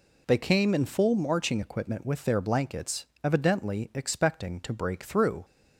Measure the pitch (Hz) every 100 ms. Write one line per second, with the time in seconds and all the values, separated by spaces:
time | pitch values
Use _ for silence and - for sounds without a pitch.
0 | _ _ - 123 - 190 202 165 135 -
1 | 208 233 143 170 - 117 95 - 101 110
2 | 131 143 - 110 95 120 135 - - -
3 | - _ 147 151 151 196 104 101 117 135
4 | - - 160 - 92 87 - 113 90 92
5 | - 202 196 82 - _ _